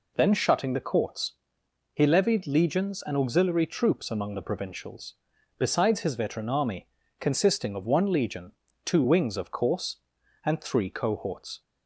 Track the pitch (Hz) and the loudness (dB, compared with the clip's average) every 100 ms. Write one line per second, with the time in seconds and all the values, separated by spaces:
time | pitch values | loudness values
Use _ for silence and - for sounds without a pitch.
0 | _ - 156 208 - 135 131 127 - 135 | _ 2 2 4 2 2 2 -4 0 0
1 | 110 - - _ _ _ _ _ _ - | 0 -6 -10 _ _ _ _ _ _ 2
2 | 147 170 196 226 151 143 170 185 196 196 | 4 4 4 0 2 2 2 2 -2 -6
3 | - 139 131 139 185 170 160 - 233 - | -2 0 2 4 4 2 -2 2 2 2
4 | - 110 104 98 - 101 95 87 98 101 | -2 -4 -2 -6 -6 -6 -6 -8 -12 -14
5 | - _ _ _ _ _ 127 - 202 220 | -18 _ _ _ _ _ -2 2 2 2
6 | 165 113 107 - 110 139 131 90 _ _ | -2 -4 -6 -4 -4 -2 -2 -4 _ _
7 | _ _ 151 135 196 - 110 98 95 147 | _ _ -4 2 2 0 -4 -6 0 0
8 | 196 170 110 - 92 _ _ _ - 170 | 2 0 -2 -4 -14 _ _ _ 0 2
9 | 123 175 131 98 90 - 123 180 - - | 4 2 2 -4 -6 -2 -2 0 -6 -10
10 | _ _ _ _ 156 160 - 127 92 - | _ _ _ _ -4 -4 -2 -2 -2 -4
11 | 117 104 101 90 - - _ _ | -4 -2 -6 -8 -12 -16 _ _